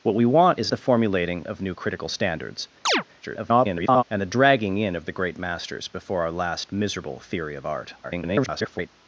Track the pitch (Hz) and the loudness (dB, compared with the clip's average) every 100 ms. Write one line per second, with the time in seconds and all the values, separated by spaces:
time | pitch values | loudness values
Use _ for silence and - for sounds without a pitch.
0 | 113 104 120 147 180 156 104 117 - 120 | 2 4 6 6 6 4 0 -2 4 4
1 | 110 95 87 87 - 104 95 87 107 92 | 4 2 0 -2 -6 -6 -4 -4 -6 -6
2 | 80 - 98 80 55 - - _ - 277 | -8 -2 -2 -2 -8 -12 -14 _ -2 -2
3 | - _ - - 107 120 117 85 90 127 | -4 _ -12 -10 2 4 4 0 2 2
4 | - 104 92 117 135 135 104 95 107 85 | 2 -2 -2 4 6 4 2 0 0 -2
5 | 80 87 90 78 90 85 - - - 92 | -6 -4 -4 -4 -6 -6 -8 -10 -10 -12
6 | - 95 82 85 87 80 - 98 104 95 | -4 -2 -2 -2 -4 -4 -6 -2 -2 -4
7 | 78 65 - 92 78 71 76 71 - - | -8 -12 -8 -6 -6 -8 -6 -6 -8 -14
8 | - 87 82 104 131 76 110 - 85 _ | -8 -6 -2 0 -2 -4 -6 -8 -10 _